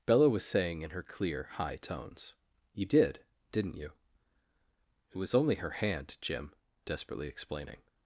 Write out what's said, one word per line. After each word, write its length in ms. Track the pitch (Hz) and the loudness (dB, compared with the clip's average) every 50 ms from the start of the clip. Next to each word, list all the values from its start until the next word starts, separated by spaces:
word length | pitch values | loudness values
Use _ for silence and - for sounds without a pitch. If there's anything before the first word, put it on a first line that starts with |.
| _ | _
Bella 240 | - 113 127 151 147 | 6 6 8 8 6
was 160 | 113 98 - | 6 4 0
saying 360 | - - 101 90 87 85 80 | 2 2 2 2 2 -2 -4
in 100 | 78 80 | -6 -6
her 120 | 85 90 85 | -6 -8 -8
clear, 460 | - - - 101 90 73 65 - - - | -10 -4 -2 0 0 0 -2 -6 -8 -4
high 220 | - 87 73 64 | -4 -4 -4 -4
tones. 580 | - - - - 69 - - - - - - - _ _ _ _ _ _ _ _ | -8 -6 -6 -6 -6 -6 -10 -12 -12 -14 -14 -14 _ _ _ _ _ _ _ _
"You 120 | 104 98 | -6 0
did, 340 | - 143 156 113 71 - - - _ _ _ _ _ | 4 6 6 6 6 0 -10 -16 _ _ _ _ _
didn't 240 | - 107 101 90 - | -2 -2 -2 -2 -6
you?" 180 | - 73 - - _ _ _ _ _ _ _ _ _ _ _ _ _ _ _ _ _ _ _ _ _ _ _ | -8 -10 -12 -12 _ _ _ _ _ _ _ _ _ _ _ _ _ _ _ _ _ _ _ _ _ _ _
"It 60 | - | -6
was 180 | 92 95 - - | -6 -2 2 4
only 200 | 127 151 151 104 | 4 4 4 0
her 160 | - - 80 | 0 -2 -6
hand," 460 | - - - 107 90 73 69 - - _ | -4 -2 -2 0 -2 -2 -6 -10 -14 _
Jim, 320 | - - 76 62 73 73 - _ _ _ _ _ _ | -6 -4 -4 -4 -6 -10 -14 _ _ _ _ _ _
desperately 420 | - 82 - - - - 55 73 | -6 -6 -6 -6 -8 -6 -6 -6
explaining. 540 | 73 - - - _ 76 73 71 - - - _ _ _ _ _ | -8 -8 -10 -8 _ -6 -6 -6 -10 -14 -18 _ _ _ _ _